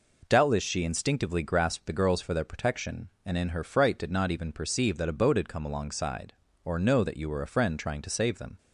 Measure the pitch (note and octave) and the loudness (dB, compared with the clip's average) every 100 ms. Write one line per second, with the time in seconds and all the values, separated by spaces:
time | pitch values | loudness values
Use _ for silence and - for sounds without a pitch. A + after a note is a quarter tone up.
0 | _ _ - A#2 D3 G#2 - F#2 E2 D#2+ | _ _ 4 6 6 4 2 -2 0 0
1 | - C#3+ F2 F2 D2+ F2 E2+ - - E2 | 0 0 0 -2 2 2 2 -2 -6 2
2 | F#2+ F2+ - E2 D2+ - A#2+ - - E2 | 2 2 0 -2 -2 -2 -2 -2 -8 -8
3 | F2+ _ - F2 F2 E2 D#2 B2+ C3+ - | -12 _ -4 -2 0 -4 -2 2 2 2
4 | D2+ F#2 F#2 E2 E2 - D#2 - B2 E2+ | -2 0 0 -2 -4 -6 -6 0 0 0
5 | E2 D2+ A#2+ A#2+ D#2+ D#2+ D2 D2 D2 - | -2 2 2 2 -2 -6 -6 -6 -6 -4
6 | D2+ A#1 G1+ _ _ _ - E2+ G2+ C3+ | -4 -6 -12 _ _ _ -4 0 4 4
7 | F2 - D#2 D2 C#2 - A2 D2+ - D2 | 2 -2 -4 -4 -2 0 0 0 -4 -6
8 | D#2+ - A#2 G#2+ C2 F#2+ _ | -6 -2 -2 -2 -12 -14 _